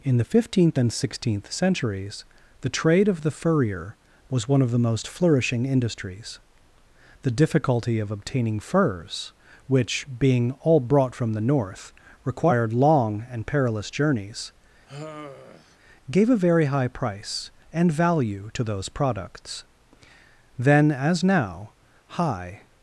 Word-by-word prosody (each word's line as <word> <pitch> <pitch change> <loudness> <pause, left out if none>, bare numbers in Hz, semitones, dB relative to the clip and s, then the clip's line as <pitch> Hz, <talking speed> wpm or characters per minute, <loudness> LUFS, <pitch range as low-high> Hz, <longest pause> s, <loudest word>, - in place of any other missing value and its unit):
In 130 -4 +2
the 115 - +1
fifteenth 180 - +3
and 120 -4 +2
sixteenth 105 -4 -4
centuries 110 - -2 0.4
the - - -3
trade 175 +6 +4
of 180 -7 -1
the 155 0 -1
furrier 115 - -2 0.3
was 130 -1 -2
one 140 -1 +4
of 125 -3 +1
the 120 - +1
most 115 -2 -1
flourishing 130 -8 +1
industries. 115 -6 -4 0.8
The 135 - 0
difficulty 120 -5 +1
of 105 -1 -5
obtaining 110 +2 -4
furs, 100 - -2 0.3
which, 135 +1 0
being 125 -1 +2
all 160 0 +5
brought 130 -1 +2
from 115 -3 -3
the 105 - -4
north, 120 -5 -2 0.3
required 115 -2 +1
long 120 -5 +3
and 115 -3 -9
perilous 120 -8 -2
journeys, 120 -8 -3 1.6
gave 210 +7 +4
a 260 - +6
very 170 -5 +3
high 135 -2 0
price 105 -3 -6 0.2
and 170 +2 +2
value 135 -12 0
to - - -3
those 100 -5 -5
products. 120 -11 -5 0.9
Then, 145 +4 +5
as 160 +6 0
now, 110 - 0 0.4
high 90 +3 -5
125 Hz, 130 wpm, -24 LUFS, 110-155 Hz, 1.6 s, a